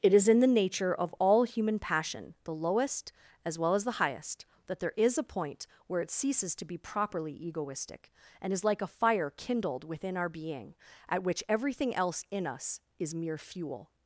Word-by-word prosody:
It 195 - +8
is 205 +1 +9
in 225 +1 +10
the 255 - +8
nature 190 -6 +4
of 175 -1 -2
all 200 +6 +8
human 220 -2 0
passion, 155 -5 -2
the 165 - -5
lowest 185 - 0 0.3
as 165 -1 -4
well 165 +3 +3
as 200 - +2
the 245 - -1
highest, - - -1 0.2
that - - -5
there - - -2
is 235 +3 +4
a 310 - +2
point 145 -8 -6 0.2
where 175 0 -1
it - - -5
ceases 260 - +1
to - - -9
be 175 - -8
properly 180 -7 -3
egoistic, 155 -5 -8 0.3
and 190 0 -2
is 195 - -1
like 210 -1 +2
a 195 - -2
fire 210 -7 +2
kindled 200 - -2
within 165 +4 -6
our 175 -1 0
being 160 - -9 0.3
at 180 +1 0
which 180 -2 0
everything 255 +2 +1
else 180 -2 0
in 200 -3 -3
us - - -4 0.2
is 165 -3 -4
mere 165 -2 -4
fuel. 160 -2 -9
185 Hz, 195 wpm, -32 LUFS, 165-215 Hz, 0.3 s, in